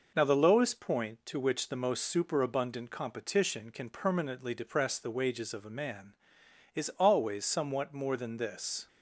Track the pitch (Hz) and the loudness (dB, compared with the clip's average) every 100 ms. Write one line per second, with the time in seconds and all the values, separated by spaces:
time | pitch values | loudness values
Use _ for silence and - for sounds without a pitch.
0 | _ - 143 143 165 220 240 - - 135 | _ 2 4 8 8 8 4 -2 -2 -2
1 | 110 117 - 147 131 127 - 127 127 120 | -2 -8 -8 -2 0 0 -4 -2 -2 -2
2 | - 170 170 147 127 131 123 120 120 - | -2 -2 0 0 2 0 -2 -6 -10 -8
3 | 135 110 - 202 - 113 113 - 123 - | -8 -8 -2 0 0 -4 -10 -12 -12 -2
4 | 196 180 147 127 127 120 120 151 135 - | 0 0 -2 -6 -6 -6 -2 0 0 -2
5 | 120 117 131 113 110 107 104 117 147 101 | -4 0 -2 -2 -6 -8 -10 -8 -8 -10
6 | 98 _ _ _ - - _ - 151 - | -16 _ _ _ -20 -20 _ -8 -8 4
7 | 190 185 110 101 - - 143 135 139 143 | 4 6 2 -4 -4 -2 -2 -4 -4 -4
8 | 135 131 120 113 113 98 - - - _ | -2 -2 -4 -4 -6 -4 -10 -10 -12 _